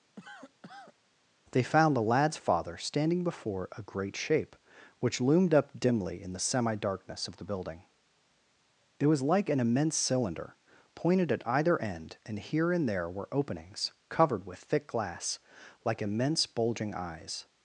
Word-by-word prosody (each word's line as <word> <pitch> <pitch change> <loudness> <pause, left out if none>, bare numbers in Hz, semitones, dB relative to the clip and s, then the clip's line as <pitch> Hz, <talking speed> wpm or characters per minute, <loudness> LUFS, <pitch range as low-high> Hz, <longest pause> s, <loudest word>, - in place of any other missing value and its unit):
They 130 - +4
found 155 +3 +5
the 115 - +2
lad's 140 +8 +3
father - - 0
standing 165 +4 0
before 105 - -4
a - - -9
great 100 -1 -6
shape, - - 0 0.4
which 125 0 0
loomed 160 +7 +5
up 140 -1 +4
dimly 105 -8 0
in 90 -1 -10
the 90 - -9
semi 115 0 +1
darkness 95 -2 -4
of - - -14
the - - -13
building. 90 -3 -7 1.1
It 140 - +2
was 150 -2 +5
like 180 +6 +3
an 145 -3 +2
immense 135 +7 +2
cylinder, 125 - 0 0.4
pointed 180 +1 +2
at - - -1
either 150 +8 +3
end, 85 -8 -7
and 105 - -7
here 160 - 0
and 165 -7 +1
there 90 -5 -2
were 95 +1 -8
openings, 105 - -3 0.2
covered 120 - +3
with 90 0 -12
thick - - -2
glass, - - -3 0.5
like - - -1
immense, 120 +9 +2
bulging 110 -3 -2
eyes. 85 -5 -8
120 Hz, 155 wpm, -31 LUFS, 100-150 Hz, 1.1 s, found